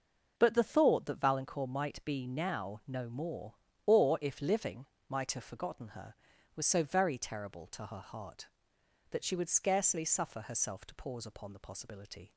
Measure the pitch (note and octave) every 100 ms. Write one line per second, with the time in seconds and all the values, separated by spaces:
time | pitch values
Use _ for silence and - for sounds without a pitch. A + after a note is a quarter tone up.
0 | _ _ _ _ A#3 A3+ A3 D4+ D4 D#3+
1 | - C3 C3+ C3+ C3 C#3+ C3 C3+ D3 -
2 | - C#3 B2+ B2+ F3+ C3+ F#2+ G#2+ - C3
3 | A#2+ A#2+ E3+ A2 G#2 _ _ _ - A3
4 | C#3 D#3 C#3+ - D3 A3 - G#2 C#3 _
5 | _ C3+ C3 C#3 - - F3+ - A2 G2
6 | G2 - _ _ _ - D3+ F3 D3+ F#3
7 | F#3+ B2+ - G#2+ G2+ E2+ D#2+ - G#2 G2
8 | - A2+ G2 - - _ _ _ _ _
9 | _ D3 - F3 F3 - G3 F#3+ - E3
10 | D#3+ - D#3+ - - A#2 - G2 - -
11 | C#3+ B2 A2 - G#2 F#2+ - F#2+ - G2+
12 | G2 F#2 F#2